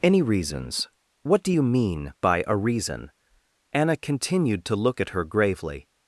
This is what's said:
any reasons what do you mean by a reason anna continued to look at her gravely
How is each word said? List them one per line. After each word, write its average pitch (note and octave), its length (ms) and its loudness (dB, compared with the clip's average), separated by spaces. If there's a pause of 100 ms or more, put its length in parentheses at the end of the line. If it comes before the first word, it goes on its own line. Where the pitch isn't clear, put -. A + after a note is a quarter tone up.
any F#3 200 4
reasons D2 640 -2 (340)
what G3 220 2
do F#3 100 0
you E3 100 2
mean G#2 600 0
by F2 260 2
a G#2+ 80 0
reason G2+ 560 -4 (640)
anna D3+ 240 2
continued C#3 680 -2
to G#2+ 120 -2
look A#2 240 0
at F#2+ 80 -2
her F2+ 160 -2
gravely E2 640 -2 (180)